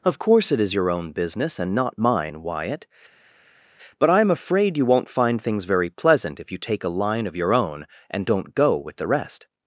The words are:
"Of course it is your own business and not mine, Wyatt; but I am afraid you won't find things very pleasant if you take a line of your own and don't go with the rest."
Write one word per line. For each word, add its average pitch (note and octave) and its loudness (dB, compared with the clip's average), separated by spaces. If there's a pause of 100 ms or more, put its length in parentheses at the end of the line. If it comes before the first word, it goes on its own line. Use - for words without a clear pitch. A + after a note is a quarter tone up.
"Of E3+ 0
course A3 4
it C3 2
is G2 2
your F#2 0
own F2 -2
business F#2 -4
and F#2 -2
not B2 -2
mine, D#2+ 0
Wyatt; E2 -8 (1120)
but D3+ 4
I F#3+ 4
am G3+ 2
afraid F#3 0
you C#3 2
won't B2 4
find A#2+ 0
things G#2 -4
very F2+ 0
pleasant F2 2
if F2 -16
you F#2 -8
take G#2 -6
a F2 -4
line G#2+ -2
of E2 -8
your E2+ 0
own D#2 -2 (220)
and G2+ -6
don't G2 -2
go C3+ 2
with C#2+ -12
the D#2+ -6
rest." - -4 (180)